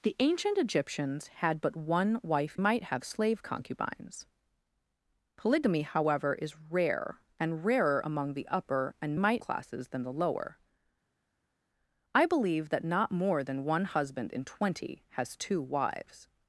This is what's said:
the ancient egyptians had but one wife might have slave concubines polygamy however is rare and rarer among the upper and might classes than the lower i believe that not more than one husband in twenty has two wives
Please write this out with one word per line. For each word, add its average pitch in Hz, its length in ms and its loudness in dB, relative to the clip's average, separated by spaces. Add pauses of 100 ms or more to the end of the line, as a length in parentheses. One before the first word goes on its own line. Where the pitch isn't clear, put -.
the 214 160 2
ancient 349 380 2
egyptians 147 680 0
had 160 340 0
but - 140 0
one 170 480 2
wife 156 340 0
might 208 280 2
have 127 200 -4
slave 220 380 -2
concubines - 840 -8 (1080)
polygamy 220 460 2
however 151 540 2
is 151 220 -8 (120)
rare 170 480 0 (200)
and 160 260 -2
rarer 190 400 4
among 143 320 -2
the 139 120 -6
upper 135 540 0
and 151 180 -2
might 202 280 2
classes - 500 -6
than 127 140 -4
the 127 100 -6
lower 147 460 -2 (1600)
i 294 120 8
believe 180 420 2
that 151 160 0
not 175 260 0
more 180 320 2
than 135 220 -4
one 160 220 2
husband 135 480 -4
in 131 100 -4
twenty - 580 -4 (100)
has - 220 -6
two 180 280 -4
wives - 680 -4 (220)